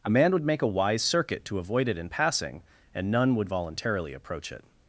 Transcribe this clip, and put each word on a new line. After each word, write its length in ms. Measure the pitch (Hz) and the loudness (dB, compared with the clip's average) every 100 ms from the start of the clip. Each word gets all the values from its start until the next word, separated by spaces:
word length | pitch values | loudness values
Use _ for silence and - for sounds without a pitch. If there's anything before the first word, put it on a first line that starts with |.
A 60 | 110 | 4
man 220 | 120 165 | 6 6
would 100 | 185 | 4
make 180 | 147 151 | 0 0
a 60 | 120 | 0
wise 360 | 92 98 113 | 2 2 2
circuit 420 | - 170 165 - | 2 0 0 -6
to 140 | - 98 | -4 -6
avoid 280 | 87 120 123 | -2 0 0
it 100 | 85 | -2
in 120 | 85 | -4
passing 540 | - 156 - 73 71 - _ _ | -2 0 0 -6 -10 -18 _ _
and 180 | - 95 | -4 0
none 240 | 117 131 | 2 4
would 140 | 117 98 | 2 0
voluntarily 680 | 92 85 78 - 101 78 | -2 -4 -6 -4 -4 -4
approach 380 | 65 - 82 - | -10 -10 -10 -8
it. 120 | - - _ | -14 -18 _